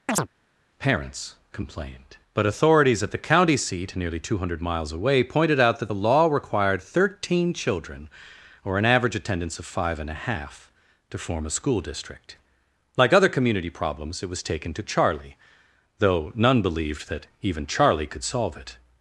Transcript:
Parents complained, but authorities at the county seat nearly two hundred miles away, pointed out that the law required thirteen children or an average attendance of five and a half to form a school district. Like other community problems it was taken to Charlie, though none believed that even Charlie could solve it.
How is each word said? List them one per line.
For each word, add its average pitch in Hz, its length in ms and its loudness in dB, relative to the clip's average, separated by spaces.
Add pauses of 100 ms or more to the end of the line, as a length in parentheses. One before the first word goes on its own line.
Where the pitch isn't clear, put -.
(800)
Parents 76 560 -2 (160)
complained, - 640 -12 (160)
but 104 140 2
authorities 139 560 4
at 95 80 -6
the 107 60 -6
county 165 380 2
seat 92 400 -6
nearly 85 220 -4
two 104 200 -4
hundred 87 220 -4
miles 82 320 -4
away, 123 300 0
pointed 151 380 0
out 117 180 4
that 110 120 -6
the 101 140 -4
law 139 260 4
required 101 540 0
thirteen 175 680 -2
children 78 560 -4 (560)
or 98 140 -2
an 107 80 2
average 120 280 4
attendance 87 460 -4
of 92 60 -14
five 85 340 -4
and 76 100 -8
a 78 40 -8
half 76 580 -10 (380)
to 101 80 -10
form 80 280 -6
a 78 80 -6
school 117 280 -2
district. - 560 -14 (580)
Like 127 160 6
other 190 160 8
community 113 420 0
problems 78 540 -6
it 90 60 -8
was 90 120 -8
taken 80 300 -4
to 101 120 -8
Charlie, 78 520 0 (600)
though 90 380 2
none 120 260 4
believed 80 480 -2
that 78 180 -8 (140)
even 80 240 -2
Charlie 87 420 2
could - 160 -12
solve 107 320 -4
it. - 220 -18 (240)